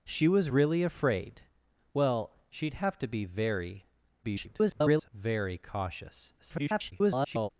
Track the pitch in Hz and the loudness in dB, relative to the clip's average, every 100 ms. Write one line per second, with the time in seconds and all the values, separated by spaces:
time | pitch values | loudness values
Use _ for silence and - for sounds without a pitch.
0 | - - 156 196 160 131 147 170 175 - | -10 2 4 4 4 4 4 2 0 0
1 | 139 98 104 - - _ _ _ _ 143 | 2 2 -2 -16 -20 _ _ _ _ 0
2 | 139 120 104 _ _ - 156 127 196 - | 2 2 -4 _ _ -8 -6 -2 -4 -4
3 | 120 113 95 92 110 101 87 98 _ _ | -6 -4 -4 -2 0 0 -4 -10 _ _
4 | _ _ 110 101 - - 214 - 143 151 | _ _ -4 -4 -6 0 0 4 4 4
5 | - 104 110 110 95 90 - 101 92 - | 0 -6 -2 -2 -2 -6 -6 -4 -4 -6
6 | - - - _ - 156 143 214 - - | -14 -14 -16 _ -12 -4 -2 -2 -4 0
7 | 202 131 - 190 208 | 2 2 0 -2 -2